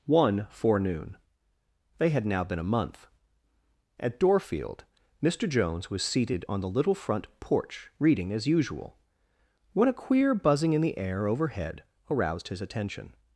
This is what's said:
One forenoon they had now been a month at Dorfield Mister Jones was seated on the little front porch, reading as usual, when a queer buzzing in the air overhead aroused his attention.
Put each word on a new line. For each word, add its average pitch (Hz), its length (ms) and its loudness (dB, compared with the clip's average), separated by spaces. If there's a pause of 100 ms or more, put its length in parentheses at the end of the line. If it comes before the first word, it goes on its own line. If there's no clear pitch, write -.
One 120 420 4
forenoon 98 680 0 (800)
they 165 100 2
had 139 180 2
now 95 160 2
been 90 160 -2
a 85 120 -4
month 110 380 -2 (880)
at 120 200 -4
Dorfield 180 680 0 (340)
Mister 175 260 0
Jones 90 440 0
was 98 120 -4
seated 110 440 -2
on 98 160 -4
the 95 80 -4
little 147 240 0
front 107 340 -4 (120)
porch, - 580 -4
reading 110 340 2
as 107 140 -4
usual, 135 540 -2 (760)
when 233 160 4
a 254 100 -4
queer 269 360 2
buzzing 156 380 2
in 151 80 4
the 160 180 -2
air 95 280 -2
overhead 110 560 -2 (280)
aroused 92 380 -2
his 95 120 -6
attention. 101 540 -8 (200)